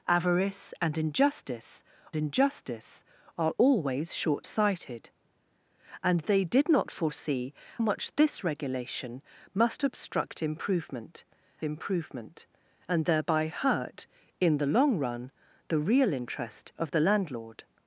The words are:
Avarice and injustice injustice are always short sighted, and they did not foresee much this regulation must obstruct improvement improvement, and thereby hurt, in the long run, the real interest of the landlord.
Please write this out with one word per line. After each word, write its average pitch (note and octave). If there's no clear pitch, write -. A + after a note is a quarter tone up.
Avarice F3
and D#3+
injustice D#3
injustice D3+
are D#3+
always E3
short -
sighted, G3
and F3
they G3
did B3+
not C4+
foresee C#3+
much -
this -
regulation C3
must A3+
obstruct -
improvement D#3
improvement, D#3
and E3
thereby D#3
hurt, -
in D#3+
the C#3
long A3+
run, B2
the D#3
real G#3
interest B2
of D#3+
the D#3
landlord. D3+